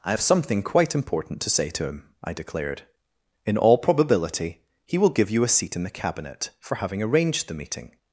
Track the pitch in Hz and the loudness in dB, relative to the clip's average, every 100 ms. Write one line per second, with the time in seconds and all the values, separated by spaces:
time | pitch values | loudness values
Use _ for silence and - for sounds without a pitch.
0 | 180 214 - 185 143 101 - 175 165 147 | -2 -2 2 2 2 -2 2 2 2 -2
1 | - 80 - 76 - - 76 - 73 71 | -2 -4 -4 -8 -2 -2 -2 -4 -6 -6
2 | - _ - 82 78 82 71 69 - _ | -14 _ -10 -10 -8 -6 -6 -8 -14 _
3 | _ _ _ _ - 107 110 120 - 151 | _ _ _ _ -2 4 6 6 6 4
4 | 151 104 - - 85 - _ _ _ 175 | 4 2 2 -4 -6 -8 _ _ _ 2
5 | 196 - 101 113 120 - - 87 87 - | 4 4 2 2 2 0 -2 -6 -6 -4
6 | 87 80 73 - - _ - 127 95 98 | -6 -6 -10 -10 -12 _ -8 -6 -4 -4
7 | 110 147 165 - - 78 73 - 60 _ | 0 2 2 -2 -6 -8 -8 -12 -12 _
8 | _ | _